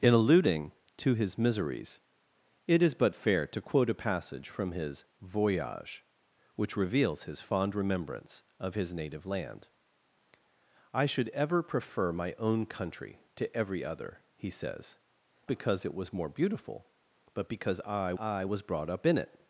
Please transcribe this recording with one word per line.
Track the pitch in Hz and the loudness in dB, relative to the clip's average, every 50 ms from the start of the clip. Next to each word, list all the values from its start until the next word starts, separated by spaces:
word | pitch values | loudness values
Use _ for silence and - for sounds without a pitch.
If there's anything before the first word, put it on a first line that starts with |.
In | - 120 120 | 8 8 8
alluding | 117 110 117 160 180 170 104 82 78 76 76 - _ _ _ _ | 8 8 8 8 8 8 6 2 2 -2 -6 -12 _ _ _ _
to | - - 135 123 | 0 2 2 2
his | 110 113 95 - | 2 0 -2 0
miseries, | - 117 120 110 107 87 71 64 55 53 - - - _ _ _ _ _ _ _ _ _ _ _ _ _ | 2 2 2 2 2 -2 -2 -4 -6 -8 -12 -14 -16 _ _ _ _ _ _ _ _ _ _ _ _ _
it | - 170 170 | 2 4 4
is | 175 165 135 | 4 4 4
but | - 123 - - | 4 2 2 2
fair | - - 113 98 85 73 | 2 2 4 4 4 2
to | - - 110 | 0 -4 -8
quote | - - - 139 123 | -6 2 4 4 4
a | 113 107 | 4 0
passage | - - 113 95 87 - - - 65 69 - | -2 0 0 0 0 -2 -6 -12 -12 -12 -10
from | - - 101 90 | -4 -2 -2 -2
his | 87 90 80 73 71 - - _ _ _ | -2 -2 -4 -4 -6 -8 -16 _ _ _
"Voyage," | - 92 92 107 104 104 95 85 69 58 50 50 50 - - - _ _ _ _ _ _ _ _ _ _ _ | -18 -6 0 2 2 4 2 2 -2 -4 -8 -10 -12 -12 -16 -18 _ _ _ _ _ _ _ _ _ _ _
which | - 107 - - | -4 -4 -2 0
reveals | 104 95 90 107 139 135 92 78 - - | -2 0 2 2 2 2 2 0 -4 -8
his | - 76 - - | -12 -12 -12 -4
fond | - 107 95 95 98 101 | -2 0 2 2 0 0
remembrance | 104 98 98 95 90 82 76 65 53 - - - - _ _ _ _ | 0 0 0 0 0 -2 -6 -8 -10 -10 -14 -18 -18 _ _ _ _
of | - 95 92 | -8 -4 -2
his | 107 92 82 87 | -2 -4 -2 -4
native | 85 78 78 - 76 90 | -6 -6 -6 -8 -10 -8
land. | 95 98 95 80 58 53 50 - _ _ _ _ _ _ _ _ _ _ _ _ _ - _ _ _ _ _ _ _ _ _ _ _ | -6 -4 -4 -4 -6 -10 -14 -18 _ _ _ _ _ _ _ _ _ _ _ _ _ -20 _ _ _ _ _ _ _ _ _ _ _
"I | - 127 143 | 0 0 2
should | 143 - - 120 110 | 2 2 0 -2 -2
ever | - 135 147 147 175 175 | 0 -2 0 0 0 -2
prefer | 165 - - 127 - - - 117 95 87 | 0 0 -2 -4 -4 -2 -2 0 0 0
my | 85 87 87 90 - - | 0 -2 -4 -4 -4 -2
own | 113 110 113 113 110 | 0 2 2 2 0
country | - - - 98 82 - - - 50 - - _ _ _ | -4 -4 -6 -6 -6 -6 -10 -12 -14 -14 -20 _ _ _
to | - 117 - - | -6 -6 -4 -2
every | 117 107 95 95 85 64 | -4 -2 -2 -2 -4 -4
other," | 76 80 64 57 50 - - _ _ _ | -6 -6 -8 -10 -12 -12 -18 _ _ _
he | _ - 95 | _ -8 -8
says, | - - - 65 50 50 - - - _ _ _ _ _ _ _ _ _ _ | -6 -6 -6 -6 -8 -8 -12 -16 -18 _ _ _ _ _ _ _ _ _ _
"because | - 127 - - 123 101 92 - | -6 -6 -2 0 0 0 0 -2
it | - - | -6 -4
was | 92 92 - - | -4 -6 -6 -4
more | 92 85 76 | -4 -4 -4
beautiful, | - - 165 202 226 - - - 52 - - _ _ _ _ _ _ _ _ _ _ | -2 -2 -2 -2 -2 -4 -8 -12 -12 -12 -14 _ _ _ _ _ _ _ _ _ _
but | 101 98 _ | -6 -4 _
because | 113 101 - 110 92 90 | -6 -4 -2 -2 -2 -2
I | - 104 104 101 95 90 | -4 -4 -2 -2 0 -2
I | 90 92 110 110 104 95 95 | -2 -2 -2 -2 -2 -2 -2
was | 95 104 98 | -2 -4 -4
brought | - - 92 78 78 80 | -4 -4 -4 -2 -2 -4
up | 90 - - | -6 0 2
in | 165 170 | 2 2
it. | 117 - - - _ _ | 2 0 -4 -12 _ _